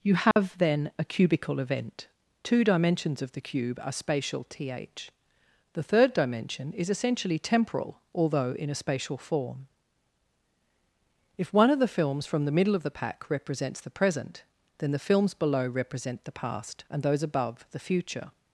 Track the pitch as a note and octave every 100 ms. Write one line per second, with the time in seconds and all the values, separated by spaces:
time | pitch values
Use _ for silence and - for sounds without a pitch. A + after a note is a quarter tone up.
0 | G3+ F3+ A#3 G#3+ F#3+ - E3 D3 D3 -
1 | D#3+ - F3+ D#3+ - C#3 B2+ B2+ A#2 -
2 | - _ _ _ - A#3+ G#3+ F3 E3+ F3
3 | E3 C3+ C3 C#3+ - C#3 B2 B2 C3+ -
4 | - D3 - C3+ B2+ - C#3 B2 - -
5 | - _ _ _ _ _ _ - - G#3
6 | B3+ A3 C3 A#2 C3 - C#3+ F3+ F3 G3+
7 | B3 B3 F#3+ D#3+ - A#3 A3+ - - -
8 | _ - D#3+ D3 B2+ - D3 C#3+ - C3
9 | - C#3 - D#3 B2 B2 C3+ _ _ _
10 | _ _ _ _ _ _ _ _ _ _
11 | _ _ _ - F3+ G3+ A#3 D4 B3 -
12 | D3 C#3+ - D#3 D3 D#3 G3 G3 D3 -
13 | A#2+ - - C#3+ - C3+ C3+ - B2+ -
14 | G3 D3 G#2+ - _ _ _ _ D3 C#3+
15 | - G3+ G3 - D#3 C#3 B2+ B2 B2 B2+
16 | C3 B2 - - B2 A2 - - - D3
17 | C#3+ D3 D#3 D3 A#2 A#2+ - C#3+ - F3+
18 | - B2 - _ _